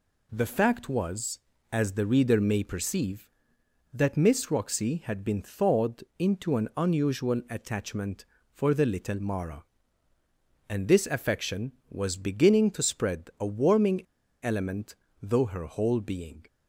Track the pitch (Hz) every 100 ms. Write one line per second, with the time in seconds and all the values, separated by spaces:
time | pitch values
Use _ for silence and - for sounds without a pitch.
0 | _ _ _ 110 117 - 220 240 - 127
1 | 85 101 - - _ _ _ 113 104 98
2 | 104 131 123 113 104 104 98 90 - 190
3 | 104 101 - _ _ _ _ _ _ 123
4 | 139 147 185 262 - 135 - - 110 160
5 | - 101 104 101 - - 196 123 117 117
6 | - _ 180 190 - 123 107 - 175 160
7 | 143 131 123 120 120 113 - 107 - 104
8 | 101 95 - _ _ - 139 143 135 92
9 | - 101 101 95 85 78 - _ _ _
10 | _ _ _ _ _ _ - 104 98 196
11 | - 147 - 107 - 95 127 _ _ 90
12 | 98 92 98 98 175 214 214 - - -
13 | 101 85 - _ 104 104 147 214 208 185
14 | - _ _ _ 123 107 95 98 107 -
15 | _ _ 101 120 123 90 80 - 110 120
16 | 101 92 80 80 - _